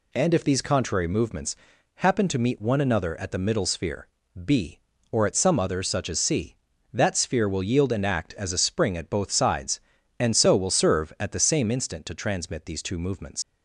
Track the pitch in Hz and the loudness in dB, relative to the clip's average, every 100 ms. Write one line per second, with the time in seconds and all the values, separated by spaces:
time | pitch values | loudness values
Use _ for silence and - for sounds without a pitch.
0 | _ 120 165 160 - 135 - 139 117 98 | _ 0 2 2 2 0 2 0 2 0
1 | 85 101 117 80 - - _ _ _ _ | 2 0 0 -2 -8 -10 _ _ _ _
2 | 180 190 185 131 120 123 107 135 139 110 | 2 2 0 2 0 0 0 2 2 2
3 | 87 82 95 92 95 110 90 - 90 67 | 0 -6 -6 -2 0 0 -2 -4 -4 -6
4 | - _ _ 92 87 143 78 - _ _ | -14 _ _ -12 0 0 0 -12 _ _
5 | _ 117 104 - 190 147 95 92 95 95 | _ 0 2 2 2 2 0 -2 -2 -4
6 | 85 80 - 139 78 _ _ _ _ 113 | -4 -4 -2 -2 -4 _ _ _ _ 0
7 | 170 - - 127 104 95 95 131 139 110 | 2 2 0 0 2 0 2 2 2 0
8 | 98 85 - - 98 90 - - 139 85 | 0 -2 -6 -8 -6 -2 -2 0 -2 -2
9 | 78 104 95 - 123 78 67 - _ _ | -2 -2 -2 0 0 0 -4 -8 _ _
10 | _ _ 120 110 190 120 92 - 185 85 | _ _ 0 4 4 4 2 2 2 2
11 | 78 - 104 - - 156 107 123 - 82 | 0 -8 -8 0 0 2 0 -2 -4 -8
12 | - 85 110 95 82 80 - 76 - 87 | -10 -8 -4 -4 -6 -10 -8 -8 -6 -4
13 | 87 95 73 - - _ | -4 -6 -8 -10 -10 _